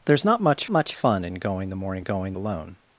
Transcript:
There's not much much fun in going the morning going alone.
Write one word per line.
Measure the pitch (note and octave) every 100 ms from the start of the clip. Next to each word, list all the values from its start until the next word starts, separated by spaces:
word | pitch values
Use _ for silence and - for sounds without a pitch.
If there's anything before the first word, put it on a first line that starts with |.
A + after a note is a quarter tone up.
There's | - D3
not | G#3 A#3
much | F3+ C#3 -
much | F3 D3
fun | - C3 G2+
in | F2
going | F2+ G#2+ F#2+ F#2+
the | F#2+
morning | F#2+ F#2+
going | F#2 G2+ F#2+
alone. | F#2+ G#2 F2 E2 F2 _